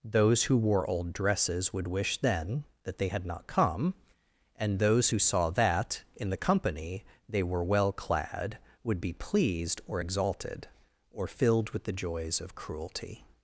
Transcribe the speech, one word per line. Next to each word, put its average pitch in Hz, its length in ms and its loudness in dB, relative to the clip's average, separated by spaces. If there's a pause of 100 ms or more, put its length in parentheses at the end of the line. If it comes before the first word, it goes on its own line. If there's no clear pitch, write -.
Those 110 420 4
who 135 120 4
wore 107 320 2
old 87 240 -2
dresses 92 600 0
would 95 140 -4
wish 95 300 -2
then 107 460 -2 (200)
that 95 120 -8
they 95 120 -2
had 90 180 -4
not 87 200 -8
come; 135 480 0 (640)
and 104 220 0
those 110 320 4
who 113 100 2
saw 87 320 2
that, 95 540 0 (120)
in 98 140 -4
the 92 80 0
company, 90 680 0 (240)
they 104 140 0
were 90 220 -2
well 98 280 2
clad, 90 680 -4 (240)
would 107 160 0
be 90 120 -2
pleased 87 760 0
or 90 120 -2
exalted, 95 680 -4 (460)
or 95 160 -4
filled 113 420 2
with - 140 -6
the 107 80 -4
joys 82 480 -4
of 90 160 -12
cruelty. - 680 -10 (200)